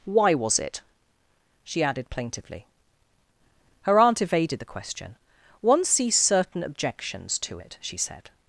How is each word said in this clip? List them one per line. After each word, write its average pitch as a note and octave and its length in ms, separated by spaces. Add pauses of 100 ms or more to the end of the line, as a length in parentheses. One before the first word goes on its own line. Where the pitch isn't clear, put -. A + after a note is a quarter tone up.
Why G3+ 280
was A2+ 260
it?" - 220 (800)
she E3+ 200
added C3 260
plaintively. - 580 (1160)
Her G3+ 160
aunt A#3 220
evaded E3 400
the - 60
question. - 520 (440)
"One C#4+ 240
sees A#3+ 320
certain F#3 460
objections - 760
to - 200
it," - 240
she - 160
said. - 340 (180)